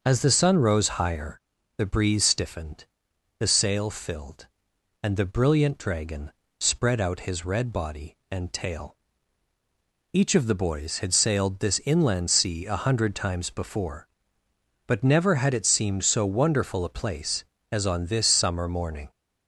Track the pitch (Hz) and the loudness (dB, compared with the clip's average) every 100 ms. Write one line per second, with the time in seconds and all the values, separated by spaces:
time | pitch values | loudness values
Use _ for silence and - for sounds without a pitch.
0 | 131 127 143 - 180 190 113 104 98 - | 2 2 4 4 6 6 6 4 2 0
1 | 87 82 76 - _ _ _ - 98 110 | -2 -2 -8 -12 _ _ _ -6 -2 2
2 | 104 104 - - 90 - 80 80 - _ | 2 4 2 0 -4 -6 -12 -14 -20 _
3 | _ _ _ _ 110 - 104 101 107 - | _ _ _ _ 0 2 2 0 -4 -6
4 | - 78 73 - - _ _ _ _ _ | -8 -10 -10 -16 -20 _ _ _ _ _
5 | 107 98 98 117 131 156 147 143 - 82 | -2 0 0 2 2 4 2 -2 -6 -6
6 | 78 76 73 _ _ _ - - 120 120 | -6 -8 -10 _ _ _ -4 0 0 2
7 | 90 90 - 87 87 104 123 101 80 78 | 0 -2 -6 -6 -4 -2 -2 -4 -6 -10
8 | 78 _ _ 95 90 - 95 78 - _ | -14 _ _ -6 -6 -6 -6 -8 -10 _
9 | _ _ _ _ _ _ _ _ _ _ | _ _ _ _ _ _ _ _ _ _
10 | _ - 202 180 113 95 90 76 78 - | _ 0 4 4 2 0 0 -2 -6 -6
11 | 95 - 117 101 98 95 104 - - 165 | 0 2 2 2 0 0 -2 -2 0 2
12 | 147 92 87 - 95 82 98 98 131 123 | 2 2 2 0 0 -4 -4 -2 0 2
13 | 110 - 98 90 87 - 92 110 90 76 | 0 -2 -4 -4 -6 -8 -6 -6 -6 -8
14 | - _ _ _ _ _ _ _ - 117 | -18 _ _ _ _ _ _ _ -4 0
15 | 131 151 190 151 139 123 - - 104 98 | 4 4 4 2 0 0 0 0 0 0
16 | - 120 101 101 156 143 - 95 87 - | 0 0 0 2 2 2 0 -4 -4 -4
17 | 113 76 - - - _ _ 110 98 87 | -6 -6 -6 -8 -8 _ _ -2 0 -2
18 | 87 113 107 - 92 87 87 87 85 73 | -2 0 2 2 2 0 -2 -2 -4 -6
19 | 71 _ _ _ | -12 _ _ _